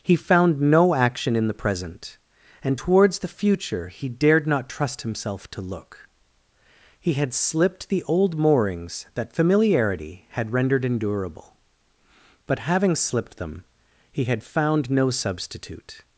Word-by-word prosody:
He 180 - +4
found 175 -2 +4
no 160 +4 +5
action 125 -1 +1
in 110 -1 +1
the 110 - -2
present, 90 -5 -6 0.5
and 135 0 -1
towards 190 +6 +4
the 180 - -6
future 180 - -2
he 135 +9 -8
dared 150 +5 +3
not 140 -4 -1
trust 140 +2 -4
himself 105 -3 -7
to - - -9
look. 90 -3 -13 0.9
He 170 - 0
had 140 -3 -2
slipped 180 +7 0
the 190 -3 -1
old 170 +2 +1
moorings 105 - 0
that - - -6
familiarity 115 - +1
had 115 -3 -5
rendered 130 +1 +1
endurable; 105 -8 -4 0.9
but - - -1
having 180 +2 +1
slipped 120 -5 -2
them, 90 +1 -11 0.5
he 135 - -3
had 120 -3 -2
found 150 -3 0
no 135 -1 +2
substitute. 100 -8 -7
135 Hz, 140 wpm, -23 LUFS, 105-165 Hz, 0.9 s, no